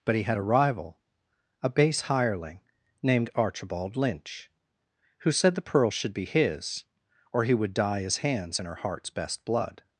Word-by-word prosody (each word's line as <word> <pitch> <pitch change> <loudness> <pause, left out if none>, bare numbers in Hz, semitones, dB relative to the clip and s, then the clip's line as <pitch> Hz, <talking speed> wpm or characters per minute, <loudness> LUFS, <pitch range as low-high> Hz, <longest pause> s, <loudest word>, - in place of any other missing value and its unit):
But 115 - +3
he 110 - +1
had 115 +1 0
a 100 - -2
rival, 125 +3 +2 0.6
a 130 - +1
'base 150 +3 +4
hireling' 100 - -1 0.4
named 125 -3 +3
Archibald 95 -2 -3
Lynch, 120 - -3 0.7
who 160 - +2
said 180 +4 +5
the 200 - -3
pearl 135 - +3
should 100 - -3
be 95 -1 -4
his, 90 - 0 0.5
or 120 -1 +2
he 125 - +3
would 110 -5 +1
'dye 100 -2 0
his 95 +1 +1
hands 100 - -2
in 90 - -7
her 85 -1 -9
heart's - - -6
best - - -6
blood.' - - -2
115 Hz, 175 wpm, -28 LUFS, 95-130 Hz, 0.7 s, said